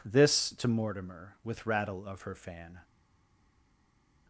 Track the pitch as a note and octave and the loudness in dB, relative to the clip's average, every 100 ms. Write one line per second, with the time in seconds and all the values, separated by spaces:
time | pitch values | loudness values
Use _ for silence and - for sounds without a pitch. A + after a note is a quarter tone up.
0 | G#2 A#2+ C#3+ - - - A#2+ A2+ A2 G2 | 4 6 8 6 0 -2 0 2 0 -6
1 | F#2 F2 G2 - A2+ A2+ A2 G#2+ G#2 F#2+ | -10 -14 -20 -14 -10 -6 0 0 0 -6
2 | G2+ G2 - F#2 - E2+ E2+ F2+ - _ | -10 -10 -10 -10 -12 -14 -16 -20 -20 _
3 | _ _ _ _ _ _ _ _ _ _ | _ _ _ _ _ _ _ _ _ _
4 | _ _ | _ _